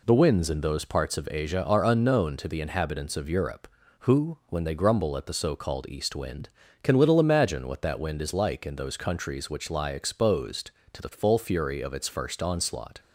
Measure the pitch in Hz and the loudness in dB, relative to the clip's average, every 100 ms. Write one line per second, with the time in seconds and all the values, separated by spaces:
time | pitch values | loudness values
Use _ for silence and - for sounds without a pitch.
0 | - 120 170 98 80 78 78 76 - 85 | 6 6 8 6 2 0 0 -2 0 -2
1 | 78 - 73 78 78 92 - 107 101 117 | 0 -4 -6 -6 -2 -2 2 2 4 4
2 | 120 131 80 67 82 80 78 92 78 71 | 4 4 2 -2 -6 -6 -4 -2 -2 -4
3 | 71 - 71 92 69 - - _ _ _ | -6 -6 -2 -2 -2 -6 -18 _ _ _
4 | - 139 156 160 _ 85 80 80 101 113 | 4 4 2 -8 _ -4 -2 2 2 4
5 | 78 69 - 80 78 69 - 67 - 69 | 0 -4 -6 -4 -4 -4 -6 -6 -6 -8
6 | - 73 65 69 - _ - _ - 131 | -6 -6 -8 -8 -12 _ -20 _ 4 6
7 | 156 165 156 151 117 71 64 67 80 69 | 8 6 6 4 2 0 -6 -4 -4 -2
8 | 78 76 76 90 101 - - 71 67 - | -4 -4 -4 0 -2 -2 -8 -6 -8 -6
9 | - 87 - 69 - 73 - 80 73 69 | -4 -4 -4 -8 -6 -8 -4 -4 -4 -4
10 | - - 113 82 62 - - _ _ - | -8 0 2 2 -2 -10 -12 _ _ -14
11 | - - 104 113 - 87 71 71 67 69 | -14 0 2 2 2 -2 -2 -4 -6 -6
12 | - - 65 - 87 87 - 60 57 - | -6 -6 -8 -4 -2 -2 -4 -6 -12 -18
13 | _ | _